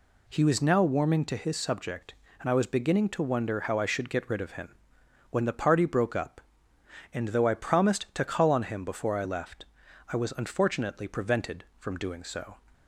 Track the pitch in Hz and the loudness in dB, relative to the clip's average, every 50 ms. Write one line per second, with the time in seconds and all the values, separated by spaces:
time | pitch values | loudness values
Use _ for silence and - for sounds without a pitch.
0 | _ _ _ _ _ _ - - 151 151 131 - 143 151 175 196 196 151 127 143 | _ _ _ _ _ _ 0 4 4 4 4 4 4 4 4 4 4 4 2 2
1 | 151 156 160 160 151 - 131 107 - 156 156 - - - 123 95 - 90 87 90 | 2 4 2 2 0 -2 -6 -6 -4 -6 -4 -4 -4 -4 -4 -4 -4 -8 -10 -10
2 | _ - - _ _ _ - _ - 127 127 131 123 - - 127 120 151 175 202 | _ -20 -20 _ _ _ -20 _ -2 2 2 2 2 2 0 0 2 2 2 2
3 | 214 196 - - 156 127 127 120 117 113 110 107 - - 110 107 107 104 - - | 2 0 -2 -4 -2 0 0 0 0 -2 -2 -4 -2 -2 0 0 0 0 -2 -4
4 | 123 120 - 127 - - 117 101 98 - - - 87 - _ _ _ _ _ _ | -4 -2 -4 -4 -2 -2 -4 -4 -4 -8 -8 -12 -12 -12 _ _ _ _ _ _
5 | _ _ _ _ _ _ - 120 117 117 - - - 151 165 165 175 156 - 127 | _ _ _ _ _ _ -2 0 0 0 -2 2 4 4 6 6 4 2 2 0
6 | 117 113 - 101 80 - _ - _ _ _ _ _ _ _ _ _ _ - - | 0 2 0 -4 -4 -4 _ -20 _ _ _ _ _ _ _ _ _ _ -20 -20
7 | - - - 123 117 107 104 120 117 117 110 - - - - 170 190 208 196 - | -20 -10 -6 -6 -4 0 2 2 4 4 2 0 0 2 4 4 4 4 2 0
8 | - - _ - - - - - 165 156 143 127 107 - 113 98 92 92 90 - | -4 -8 _ -4 -4 -2 2 4 4 4 4 2 0 -2 -6 -6 -6 -8 -8 -4
9 | - 110 104 101 98 95 92 87 - - - - - - _ _ _ - - - | -2 -2 -2 0 -2 -2 -4 -6 -6 -10 -16 -20 -20 -20 _ _ _ -20 -20 -20
10 | - - - 117 120 113 - - 117 - - - 190 190 - - 117 104 - - | -12 -6 -2 -2 -2 -2 -4 -6 -6 -4 0 0 0 2 2 -2 -4 -4 -6 -8
11 | 104 95 - - 98 104 120 117 - - 82 87 - - _ _ - 107 92 90 | -12 -8 -6 -6 0 0 0 0 0 -6 -10 -12 -14 -20 _ _ -8 -8 -6 -4
12 | 101 92 87 85 87 - - 85 - - - - _ _ _ _ _ | -6 -6 -6 -8 -12 -10 -10 -10 -10 -10 -16 -20 _ _ _ _ _